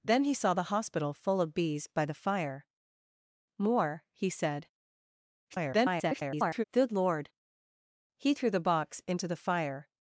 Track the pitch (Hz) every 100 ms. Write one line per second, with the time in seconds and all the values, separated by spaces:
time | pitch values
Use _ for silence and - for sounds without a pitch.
0 | 196 247 285 277 196 180 170 208 220 156
1 | 147 147 - 190 165 151 165 147 - -
2 | 151 156 202 196 147 135 _ _ _ _
3 | _ _ _ _ _ - 202 240 160 151
4 | _ _ 190 - 160 147 160 _ _ _
5 | _ _ _ _ _ 185 147 208 247 175
6 | 165 - 143 147 170 160 214 240 262 202
7 | 185 156 147 _ _ _ _ _ _ _
8 | _ _ 277 285 240 190 170 165 151 -
9 | - 180 170 165 - 175 151 135 143 _
10 | _